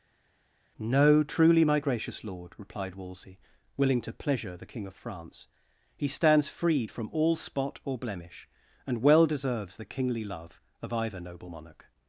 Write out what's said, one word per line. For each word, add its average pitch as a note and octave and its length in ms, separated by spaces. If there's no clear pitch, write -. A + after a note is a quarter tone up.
"No, C#3+ 440
truly, E3 400
my D3+ 160
gracious B2+ 460
lord," F2+ 340
replied F#2+ 380
Wolsey, F#2 420
willing C3+ 240
to A#2 120
pleasure A2+ 440
the F#2 80
King G2+ 220
of F#2+ 80
France. F2 520
"He C#3+ 120
stands D3+ 420
freed D3+ 420
from A2 220
all D#3+ 240
spot - 480
or C3 160
blemish, F#2+ 480
and A#2 160
well D#3 240
deserves B2+ 480
the G#2+ 100
kingly B2 380
love E2+ 380
of A2 120
either A2+ 260
noble F2 300
monarch." D#2+ 420